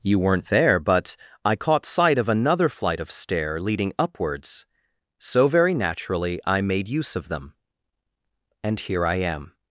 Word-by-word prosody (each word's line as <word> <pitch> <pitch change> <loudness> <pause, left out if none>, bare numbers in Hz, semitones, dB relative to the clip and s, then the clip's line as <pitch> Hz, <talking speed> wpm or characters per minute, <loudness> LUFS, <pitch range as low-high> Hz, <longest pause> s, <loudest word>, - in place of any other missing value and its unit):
You 100 0 +2
weren't 95 -1 +1
there, - - +4
but - - +1 0.3
I 105 +1 +3
caught 155 +5 +1
sight 175 -5 +4
of 120 - 0
another 155 +10 +2
flight - - -3
of - - -8
stair 75 0 -2
leading 100 +1 -2
upwards, - - -2 0.5
so 125 +2 +4
very 170 +4 +4
naturally 90 - -3
I 95 +1 +1
made 100 0 -2
use 145 +4 0
of - - -6
them. 70 -3 -9 1.1
And 105 0 -2
here 90 -3 -2
I 85 +1 +1
am." 85 -6 -4
100 Hz, 160 wpm, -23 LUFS, 90-130 Hz, 1.1 s, there